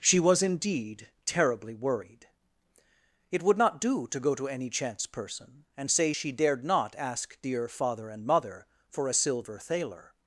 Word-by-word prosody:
She 185 - +9
was 180 +1 +6
indeed 160 - -2 0.2
terribly 120 -9 +1
worried. 115 -1 -4 1.1
It 180 -1 -1
would 205 +2 +6
not 230 -1 +4
do 255 +4 0
to 140 - -4
go 145 +2 +2
to 135 0 -5
any 130 -2 -5
chance 120 -3 -2
person 145 +4 -11
and 140 0 -1
say 160 -3 +5
she 150 -1 -2
dared 140 -1 +1
not 190 +5 +1
ask 120 -2 -5
dear 125 -3 -3
Father 120 -3 -4
and 110 0 -12
Mother 165 +3 +1 0.2
for 140 -3 -3
a - - -3
silver 115 -4 +2
thaler. 170 +7 -6
140 Hz, 170 wpm, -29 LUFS, 120-170 Hz, 1.1 s, She